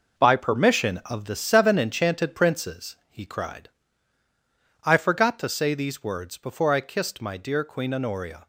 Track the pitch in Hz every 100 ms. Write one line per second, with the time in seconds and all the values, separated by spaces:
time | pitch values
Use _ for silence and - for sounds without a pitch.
0 | _ _ 123 127 - 113 208 240 110 90
1 | - 117 104 101 - 220 214 196 113 -
2 | 170 165 165 - 175 - 92 87 - -
3 | _ - 98 - 95 - - _ _ _
4 | _ _ _ _ _ _ _ _ - 160
5 | - 175 226 233 139 - 147 147 139 135
6 | 107 92 85 - 131 - 156 139 - -
7 | 185 - 110 95 110 147 147 - 131 131
8 | 123 95 87 76